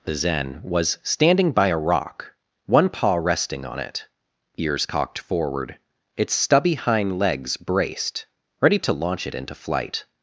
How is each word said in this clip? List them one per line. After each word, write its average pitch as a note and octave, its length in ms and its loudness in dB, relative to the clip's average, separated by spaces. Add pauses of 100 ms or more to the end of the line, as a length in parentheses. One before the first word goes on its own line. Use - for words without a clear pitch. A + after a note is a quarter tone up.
The D#2 120 -4
Zen D2 480 -2
was E2+ 400 0
standing F3 480 2
by G2+ 160 4
a E2+ 100 2
rock, - 560 -2 (320)
one D#3 240 4
paw G#2 260 2
resting E2 500 -2
on B1+ 140 -8
it, - 280 -10 (500)
ears D2+ 280 0
cocked - 360 -4
forward, C#2 580 -4 (400)
its G#2+ 160 -2
stubby D#3 420 2
hind G#2 440 0
legs C#2+ 380 0
braced - 680 -2 (360)
ready F#3+ 180 4
to - 140 -2
launch E2+ 320 -2
it - 100 -6
into C2 200 -8
flight. - 500 -4 (180)